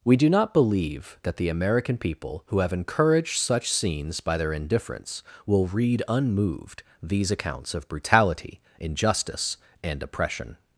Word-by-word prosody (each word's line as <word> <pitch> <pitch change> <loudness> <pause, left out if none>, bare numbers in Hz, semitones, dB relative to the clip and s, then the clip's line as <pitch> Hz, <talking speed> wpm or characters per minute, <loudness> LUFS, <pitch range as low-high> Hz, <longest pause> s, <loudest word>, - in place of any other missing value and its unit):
We 125 +1 +7
do 155 +4 +6
not 215 +3 +4
believe 100 - +1
that - - -5
the 85 - -1
American 110 +9 0
people 85 -8 -7
who - - -1
have 90 -1 0
encouraged 160 - +2
such 120 -2 +1
scenes 80 0 -1
by 80 - -2
their 80 -1 -1
indifference 75 -1 -4 0.2
will 100 -2 +3
read 120 +5 +1
unmoved 110 -7 -1 0.2
these 100 +3 0
accounts - - -4
of - - -7
brutality, 85 +1 +2 0.2
injustice 80 -4 -1 0.3
and 70 - -5
oppression. - - -5
100 Hz, 145 wpm, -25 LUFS, 80-120 Hz, 0.3 s, We